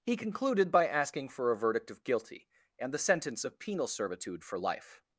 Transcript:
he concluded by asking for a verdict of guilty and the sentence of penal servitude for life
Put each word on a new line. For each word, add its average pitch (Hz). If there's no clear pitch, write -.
he 240
concluded 214
by 175
asking 143
for 120
a 113
verdict 113
of 101
guilty -
and 131
the 147
sentence 156
of -
penal 180
servitude 90
for -
life -